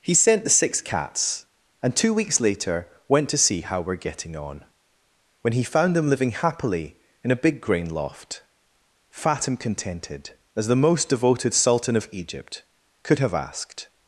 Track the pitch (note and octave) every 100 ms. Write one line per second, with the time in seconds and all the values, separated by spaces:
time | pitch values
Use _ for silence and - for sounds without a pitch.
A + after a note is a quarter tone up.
0 | - F3 - A3 A3+ - - - - F2
1 | C#2+ - - - _ _ _ _ B2+ -
2 | A3+ G#3+ E3 - A2 G2+ - E2+ F2+ _
3 | _ C#3+ D3 C#3+ - F#2 - F#2 F2 F#2
4 | F2 - E2 D#2+ D2 C#2+ - _ _ _
5 | _ _ _ _ A#2 A#2+ A#2+ D#3 F3+ E3+
6 | D3+ C3 C3 G#2+ E3+ D#3 B2 F2 D2+ _
7 | _ _ A#2 B2 E3 C#3 - F2 E2+ D#2+
8 | C#2+ - - - _ _ _ _ _ _
9 | _ - - D3+ - B2 A#2+ G2 - F2
10 | - C#2+ - - _ - G#2+ B2+ D3+ E3+
11 | - B2+ B2 B2 A#2+ - B2+ A#2+ - A2+
12 | - G2 E2 C#2 - - _ _ _ _
13 | - D3 C3 E2+ C2+ - - - - _